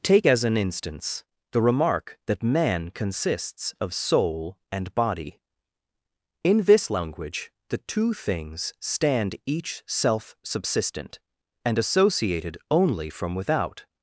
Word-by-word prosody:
Take 200 +2 +7
as 120 -2 +6
an 115 -1 +2
instance 90 -7 -3 0.3
the 120 - +2
remark 125 +8 +2
that 105 - -1
man 115 - +1
consists 100 -1 -3
of - - -3
soul 80 +4 0
and 95 -1 -6
body. 95 -11 -1 1.0
In 205 +6 +5
this 205 +3 +7
language, 90 -7 -5 0.2
the - - -2
two 225 +2 0
things 80 - -4
stand 125 - +1
each 155 +4 -4
self 110 -1 0
subsistent, - - -3 0.5
and 115 -2 +1
associated 110 - +2
only 155 - +3
from 90 +3 -5
without. 95 +1 -2
110 Hz, 120 wpm, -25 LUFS, -, 1.0 s, Take